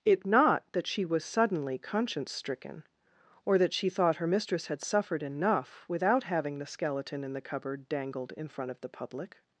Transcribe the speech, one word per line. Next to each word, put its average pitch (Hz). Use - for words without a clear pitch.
It 196
not 208
that 175
she -
was 160
suddenly 160
conscience 202
stricken, -
or 196
that 180
she -
thought 170
her 170
mistress 180
had 147
suffered 202
enough 147
without 190
having 151
the 143
skeleton 143
in 135
the 135
cupboard 135
dangled 135
in 156
front 131
of 123
the 127
public. 135